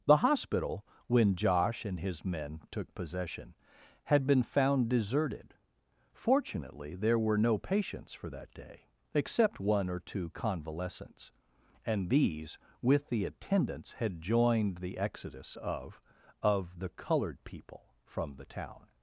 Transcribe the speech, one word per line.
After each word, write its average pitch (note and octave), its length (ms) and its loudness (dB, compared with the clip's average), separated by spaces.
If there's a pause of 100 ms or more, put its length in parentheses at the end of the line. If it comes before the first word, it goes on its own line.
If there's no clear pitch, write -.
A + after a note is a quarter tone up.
The D3 120 10
hospital, G#2 680 0 (220)
when A2+ 280 6
Josh F#2 500 2
and F#2 140 -4
his F2+ 260 -4
men D#2 360 -4 (100)
took G2 240 -6
possession, F2 600 -6 (500)
had C#3+ 200 2
been C3 180 6
found C3+ 460 2
deserted. B2 640 0 (580)
Fortunately D#2+ 840 -2
there A2 240 2
were G#2+ 180 2
no A2 200 4
patients - 560 -4
for - 160 -10
that - 240 -12
day, - 340 -16 (260)
except - 460 0
one G2 300 2
or F2+ 100 -2
two F2 320 -4
convalescents, F2 1000 -6 (540)
and G2+ 240 0
these, F2+ 480 0 (240)
with C#3 280 2
the G#2+ 160 0
attendants, E2+ 680 -2
had F#2+ 280 -4
joined A2 560 2
the F2+ 200 -6
exodus F#2+ 600 -6
of D#2+ 460 -6 (400)
of F#2+ 380 0
the F2+ 100 -4
colored A2 540 -2
people - 500 -16 (120)
from D2+ 320 -6
the C2+ 80 -14
town. C#2 440 -12 (140)